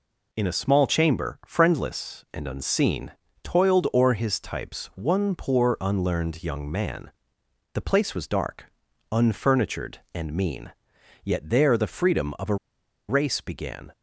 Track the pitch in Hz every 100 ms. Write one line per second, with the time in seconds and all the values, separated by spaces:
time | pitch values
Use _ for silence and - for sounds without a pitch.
0 | _ _ _ - 98 - - 139 139 -
1 | 160 95 62 - - - 170 151 69 -
2 | - - _ 85 69 67 - - 131 65
3 | 69 - _ _ - 175 190 185 151 123
4 | 127 107 113 - - 65 53 - - -
5 | 117 196 202 185 - 127 123 113 95 101
6 | 90 85 82 78 85 71 73 87 92 50
7 | 50 _ _ _ _ _ _ - - 196
8 | 208 92 - 101 76 - - _ _ _
9 | _ 113 117 107 139 131 107 - 57 -
10 | _ 87 80 80 92 62 55 _ _ _
11 | _ _ 98 92 80 120 147 113 107 -
12 | 180 113 73 71 95 101 _ _ _ _
13 | - 135 143 - - 73 71 50 - _